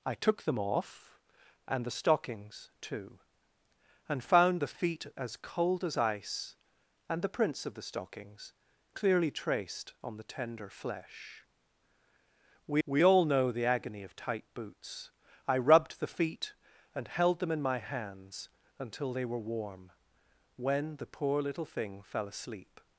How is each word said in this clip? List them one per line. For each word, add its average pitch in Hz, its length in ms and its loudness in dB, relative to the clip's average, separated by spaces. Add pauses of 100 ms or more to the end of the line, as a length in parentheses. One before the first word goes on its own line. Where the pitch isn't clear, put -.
I 123 120 -2
took - 280 0
them 135 140 0
off, 104 540 -4 (560)
and 127 180 -2
the 120 60 -4
stockings, 113 800 -2 (100)
too, 101 380 -10 (880)
and 135 140 -4
found 175 360 6
the 147 80 0
feet - 380 -4 (100)
as 127 220 -6
cold 175 460 -2
as 170 120 -4
ice 107 600 -2 (520)
and 170 140 -4
the 185 80 -2
prints 185 380 0
of 107 80 -8
the 107 80 -10
stockings 101 680 -10 (420)
clearly 180 340 4
traced - 640 -4 (100)
on 107 140 -8
the 110 60 -12
tender 117 460 -8
flesh. - 760 -10 (1200)
We 151 180 2
we 143 200 4
all 185 220 10
know 135 260 4
the 117 160 0
agony 120 380 0
of 95 100 -14
tight - 300 -6 (100)
boots. - 560 -12 (380)
I 131 80 4
rubbed 147 440 6
the 143 80 -2
feet - 440 -2 (420)
and 123 140 -6
held 175 320 4
them 160 120 0
in 156 100 0
my 131 160 2
hands 98 720 -8 (280)
until 131 360 -4
they 127 100 -2
were 120 160 -4
warm, 104 520 -6 (640)
when 143 400 0
the 131 100 -8
poor 143 360 0
little 143 240 -4
thing 101 360 -6
fell 104 260 -4
asleep. 101 520 -10 (180)